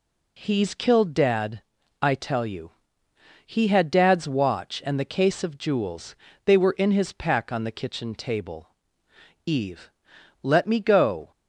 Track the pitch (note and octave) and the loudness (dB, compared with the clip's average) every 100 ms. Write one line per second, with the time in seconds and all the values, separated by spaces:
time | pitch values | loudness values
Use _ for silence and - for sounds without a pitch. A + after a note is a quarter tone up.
0 | _ _ _ - - G3+ G3+ - - A#3 | _ _ _ -12 -4 0 0 -2 2 4
1 | G3 D3 C3+ A2+ G#2+ A2 _ _ _ _ | 4 2 2 0 -4 -8 _ _ _ _
2 | C#3+ C3 - C3 A2+ F#2 E2 _ _ _ | 0 0 -2 -4 -4 -8 -12 _ _ _
3 | _ _ _ _ _ A3+ A3 G3 D#3+ F#3 | _ _ _ _ _ -2 2 2 4 4
4 | F#3 F#3 D3+ C3+ C#3 G2+ F2+ - C#3 C#3 | 4 4 0 0 0 0 -6 -10 -4 -4
5 | C#3 - F#3+ - F3+ C#3+ D#3+ C3 G2 E2 | -4 0 0 0 -10 -6 -4 -2 -4 -8
6 | - - - _ - G3 F#3 - G3 G3+ | -16 -20 -20 _ 2 4 4 2 0 2
7 | F#3 - E3+ B2 - A#2+ A2 - B2+ - | -2 -4 0 0 -2 -6 -6 -6 -10 -8
8 | A#2 G#2+ - A2 F#2 D#2+ - _ _ _ | -10 -10 -6 -6 -6 -14 -16 _ _ _
9 | _ _ - _ - D3 G2 E2+ - _ | _ _ -20 _ -4 -4 -4 -10 -20 _
10 | _ - _ _ C#3 D#3 G3 A3+ G3+ G3+ | _ -20 _ _ 0 2 2 -2 2 4
11 | B2 E2+ D2 _ | 4 -2 -12 _